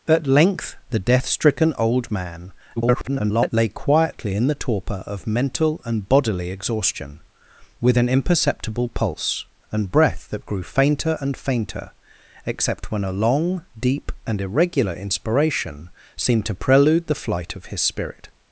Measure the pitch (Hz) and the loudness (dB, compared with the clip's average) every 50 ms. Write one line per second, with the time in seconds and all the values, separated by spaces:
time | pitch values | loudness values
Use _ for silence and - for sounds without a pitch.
0 | _ - 156 170 160 135 131 143 165 196 185 - - - - - - - - 107 | _ 2 2 2 4 4 6 6 6 4 4 -2 -8 -12 -14 -16 -8 -4 -4 -2
1 | 92 - 123 131 - - - - - 151 - - 160 160 139 - 113 113 120 127 | 2 2 2 2 2 -2 -6 4 4 4 4 4 0 0 2 0 0 0 0 0
2 | 120 - 107 95 90 87 85 85 87 95 - - - - - 117 113 117 123 - | -2 -2 -4 -4 -4 -6 -10 -12 -14 -14 -16 -20 -20 -8 -6 -2 2 2 2 0
3 | - - 139 131 - 107 104 113 127 - - 113 113 104 - - - - 147 160 | 0 -4 -2 0 0 2 2 2 2 2 2 0 0 0 -2 -4 0 4 4 4
4 | 160 - - - - 104 92 101 117 139 151 - - - 113 98 - - 101 95 | 4 2 -2 -6 -4 -2 0 0 0 0 0 -2 -2 -2 -2 0 -2 -2 -4 -4
5 | - - 101 95 - 110 107 117 135 135 - - 160 156 156 87 - 117 117 110 | -4 -6 -8 -6 -4 -2 0 0 0 -2 0 0 0 0 0 -2 -4 -4 -4 -4
6 | 98 - 131 143 135 117 98 90 87 87 95 95 - - 117 110 101 - - - | 0 4 4 4 4 2 -2 -2 -4 -6 -6 -6 -6 -4 -4 -2 -2 -4 -4 -6
7 | 73 71 73 - - _ _ _ _ _ - - - _ _ _ 113 123 120 123 | -12 -12 -12 -18 -20 _ _ _ _ _ -20 -20 -20 _ _ _ 2 4 4 4
8 | 123 120 131 135 - - 180 - - 147 - - - 113 107 123 123 117 - - | 2 4 2 2 4 2 2 2 2 0 -2 -2 -6 -6 -2 -2 -4 -2 -2 -2
9 | 117 90 78 - - - - - - _ _ _ _ _ - 107 104 92 - 147 | -2 -2 -2 -4 -6 -6 -6 -6 -10 _ _ _ _ _ -2 -2 -2 2 4 4
10 | 160 120 - - - - - 101 - - 104 95 90 - - - 139 143 147 - | 4 4 2 -4 -6 -8 -8 -8 -6 -4 -4 -4 -4 -2 0 2 2 2 2 2
11 | - 160 160 - 139 139 139 - - - 127 120 107 - - - - - _ _ | 0 -2 -2 0 -2 -4 -4 -4 -4 -2 -2 -2 -2 -4 -6 -10 -10 -12 _ _
12 | _ _ - _ _ _ - - - 127 - - - - 104 - - - 113 104 | _ _ -20 _ _ _ -20 -8 -6 -6 -4 -2 -2 -4 -4 -4 -4 -4 -2 -2
13 | 98 95 92 98 107 113 131 151 165 175 185 175 - _ - 110 113 127 135 147 | -2 -2 -2 0 2 2 2 2 0 0 -2 -4 -6 _ -12 -2 0 0 0 0
14 | - - - - - 120 110 95 98 95 101 135 175 175 - 143 113 95 85 85 | -4 -6 -6 -6 -4 -4 -4 -2 -4 -2 2 0 0 2 2 0 0 0 -2 -6
15 | 95 101 - - _ 110 110 135 156 160 - - - - 73 73 82 87 - - | -6 -6 -8 -6 _ -2 0 2 2 0 -2 -4 -6 -8 -10 -12 -14 -16 -18 -20
16 | - - _ - - - 120 110 101 - 95 - - - 131 139 143 151 160 170 | -20 -20 _ -4 0 2 2 2 0 -2 -6 -4 2 4 4 6 6 6 4 2
17 | 165 - 143 - - - 92 90 82 - - 92 - - 104 90 - - - - | 0 -2 -4 -4 -2 -4 -4 -4 -4 -8 -12 -14 -10 -10 -6 -4 -4 -4 -2 -4
18 | 90 78 - - - - _ _ _ _ | -6 -6 -8 -12 -20 -20 _ _ _ _